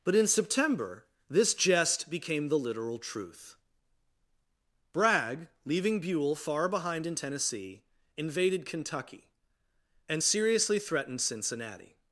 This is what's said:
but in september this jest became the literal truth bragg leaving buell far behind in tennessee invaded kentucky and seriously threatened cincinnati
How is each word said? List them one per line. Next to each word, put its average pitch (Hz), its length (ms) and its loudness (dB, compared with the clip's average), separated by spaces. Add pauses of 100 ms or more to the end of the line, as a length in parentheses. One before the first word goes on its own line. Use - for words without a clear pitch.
but 185 120 2
in 214 120 6
september 180 800 0 (220)
this 185 240 4
jest 170 560 2
became 151 380 -4
the 151 120 2
literal 117 380 -4
truth - 580 -10 (1400)
bragg 165 560 2 (160)
leaving 190 360 0
buell 156 360 0
far 151 320 -2
behind 170 380 -2
in 170 100 -4
tennessee 117 680 -6 (320)
invaded 170 500 0
kentucky - 680 -8 (760)
and 156 160 0
seriously 214 580 2
threatened 131 400 -2
cincinnati 110 760 -6 (140)